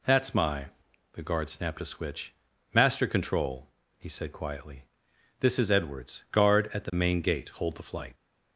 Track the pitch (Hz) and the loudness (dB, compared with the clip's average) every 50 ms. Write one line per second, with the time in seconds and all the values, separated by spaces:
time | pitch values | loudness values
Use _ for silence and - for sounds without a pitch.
0 | _ - 135 131 131 - - 101 82 76 73 71 69 71 _ _ _ _ _ _ | _ 4 4 4 2 0 0 2 2 2 0 -4 -8 -10 _ _ _ _ _ _
1 | _ _ _ 107 80 - 85 80 80 85 - - 92 82 78 - - - - - | _ _ _ -12 -6 -2 -2 -2 -2 -4 -6 -6 -6 -6 -4 -6 -10 -10 -8 -8
2 | 85 73 71 - - - _ _ _ _ _ _ _ _ - 113 131 135 - - | -8 -8 -8 -10 -12 -14 _ _ _ _ _ _ _ _ 4 4 4 4 2 0
3 | 131 101 - 101 85 - 95 85 76 67 65 65 67 _ _ _ _ _ _ _ | -2 2 2 0 0 0 0 0 0 -2 -4 -8 -12 _ _ _ _ _ _ _
4 | - 85 - - 80 73 - - 78 73 73 71 - 76 71 69 - _ _ _ | -12 -12 -8 -8 -8 -10 -8 -8 -8 -8 -8 -8 -10 -14 -14 -16 -16 _ _ _
5 | _ _ _ _ _ _ _ _ - 127 - - 117 98 101 101 85 73 69 65 | _ _ _ _ _ _ _ _ 0 2 2 2 2 4 4 2 2 0 -8 -10
6 | 64 - - - _ _ - 107 104 104 104 104 104 - - 104 - - 90 90 | -10 -10 -14 -14 _ _ 4 6 6 6 6 4 2 0 -6 -8 -6 -2 0 2
7 | 90 90 90 87 80 92 82 71 73 - - - 87 82 78 - - - - 87 | 2 2 2 2 2 0 0 0 -4 -12 -6 -4 -4 -4 -4 -6 -12 -10 -8 -8
8 | - - - _ _ _ _ _ _ _ _ | -8 -10 -14 _ _ _ _ _ _ _ _